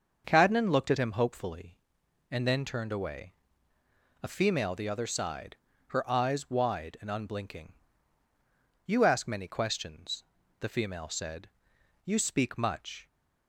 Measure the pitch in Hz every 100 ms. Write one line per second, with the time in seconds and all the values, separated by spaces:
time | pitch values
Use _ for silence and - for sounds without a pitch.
0 | _ _ - 160 190 226 220 139 - 135
1 | 120 101 120 - 95 82 90 _ _ _
2 | _ _ _ 123 123 131 135 123 110 104
3 | 90 69 98 _ _ _ _ _ _ _
4 | _ _ - - 196 170 98 92 104 104
5 | 117 - 90 73 - - _ _ _ 131
6 | 123 123 127 139 - 123 123 92 80 -
7 | 107 104 104 104 101 87 85 - _ _
8 | _ _ _ _ _ _ _ _ - 233
9 | 202 127 - 104 92 - 95 - 85 90
10 | 90 - _ _ _ _ 110 - 104 90
11 | 80 - 85 80 - _ _ _ _ _
12 | - 214 - - 123 - 117 80 - -
13 | - _ _ _